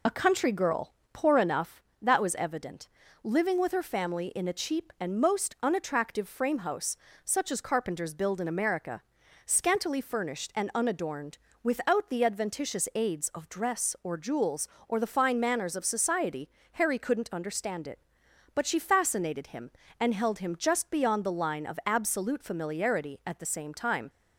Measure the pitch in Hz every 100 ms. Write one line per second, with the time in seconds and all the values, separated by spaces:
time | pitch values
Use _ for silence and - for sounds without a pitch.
0 | 262 - 370 381 302 190 180 - - _
1 | _ - 311 285 180 147 170 - _ _
2 | 220 254 190 - 170 160 139 - - _
3 | - _ 226 262 349 370 359 370 - 208
4 | 180 175 180 - 180 180 - 311 - -
5 | 180 202 311 403 - - 262 370 - 262
6 | 226 - 196 - 262 294 175 143 - -
7 | - - - 381 - 269 - 254 220 170
8 | 165 156 196 185 170 170 214 170 - 113
9 | _ _ _ - - - 349 381 349 277
10 | - 226 170 151 - 220 208 247 240 180
11 | 160 147 147 - _ _ 233 240 - 403
12 | - 240 233 202 214 - 285 196 - 220
13 | 220 156 - 170 156 175 240 226 - -
14 | 185 170 175 294 185 147 - - - 226
15 | 220 269 262 247 233 240 180 180 - 226
16 | - 359 240 135 151 _ _ - 320 269
17 | - 226 233 175 180 - 208 180 147 -
18 | _ _ _ _ _ - 294 330 - 381
19 | 339 208 165 139 139 123 120 _ - -
20 | 240 202 226 202 185 170 311 339 - 311
21 | 247 214 190 175 160 151 151 165 202 226
22 | 208 202 190 285 - 170 156 156 220 202
23 | 147 139 - 165 165 165 151 151 240 175
24 | 117 _ _